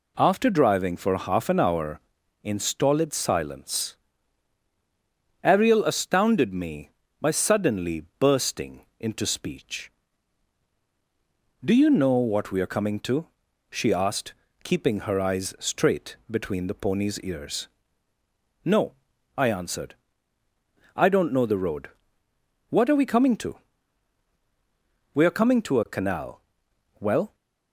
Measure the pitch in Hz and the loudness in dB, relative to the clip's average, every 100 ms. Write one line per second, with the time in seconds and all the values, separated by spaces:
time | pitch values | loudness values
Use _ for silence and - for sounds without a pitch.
0 | _ - 147 190 262 170 123 98 90 87 | _ 0 0 2 0 4 4 4 0 -2
1 | 98 92 - 98 - 185 110 85 76 - | -2 -2 0 -2 0 0 2 0 -4 -10
2 | _ _ _ _ - 104 - - 139 151 | _ _ _ _ -8 -6 -6 -2 0 0
3 | 160 - - 87 73 69 - - - - | -2 -4 -2 -2 -2 -10 -10 -8 -8 -14
4 | _ _ _ _ _ _ _ _ _ _ | _ _ _ _ _ _ _ _ _ _
5 | _ _ _ _ - 196 226 220 - - | _ _ _ _ 4 6 6 4 2 -4
6 | - 185 220 214 110 92 82 73 73 _ | 0 2 2 2 0 -2 -6 -10 -14 _
7 | _ _ 156 - - 220 170 101 85 80 | _ _ -2 -2 2 2 2 0 -2 -4
8 | 78 _ 139 135 - - 67 65 _ _ | -8 _ 4 4 0 -6 -12 -14 _ _
9 | 110 107 104 - - 65 _ - - _ | -8 -4 -4 -4 -8 -12 _ -14 -14 _
10 | _ _ _ _ _ _ _ _ _ _ | _ _ _ _ _ _ _ _ _ _
11 | _ _ _ _ _ _ 131 240 311 240 | _ _ _ _ _ _ 2 4 6 6
12 | 135 127 120 104 - 95 92 107 104 104 | 4 2 2 0 0 -2 -2 -2 -2 -4
13 | - 135 165 _ _ _ _ - 123 90 | -4 -4 -4 _ _ _ _ -2 0 0
14 | 98 - - - _ _ - 180 143 101 | -2 -4 -12 -20 _ _ -4 -2 0 -2
15 | 107 98 95 95 95 - - - 151 78 | -2 -2 0 -2 -6 -8 -10 0 0 0
16 | - - - 110 - 95 90 - 104 98 | -8 -20 -8 -8 -4 -6 -4 -4 -4 -2
17 | 104 98 92 82 71 - - _ _ _ | -4 -4 -8 -8 -8 -10 -12 _ _ _
18 | _ _ _ _ _ _ 156 208 - _ | _ _ _ _ _ _ 0 0 0 _
19 | _ _ _ - 131 95 87 - - - | _ _ _ 0 0 0 -6 -8 -10 -14
20 | _ _ _ _ _ _ _ _ _ - | _ _ _ _ _ _ _ _ _ 0
21 | 180 190 165 131 117 101 92 73 67 _ | 2 4 2 0 0 0 -2 -4 -10 _
22 | _ _ _ _ _ _ _ 160 247 294 | _ _ _ _ _ _ _ 0 2 2
23 | 277 233 269 220 82 - _ _ _ _ | 2 2 2 0 -6 -10 _ _ _ _
24 | _ _ _ _ _ _ _ _ _ _ | _ _ _ _ _ _ _ _ _ _
25 | _ - 170 170 226 247 - 127 101 - | _ 2 2 4 2 2 2 0 0 -2
26 | 98 85 64 - _ _ _ _ _ _ | -2 -4 -8 -16 _ _ _ _ _ _
27 | 101 127 214 _ _ _ _ | -2 0 -2 _ _ _ _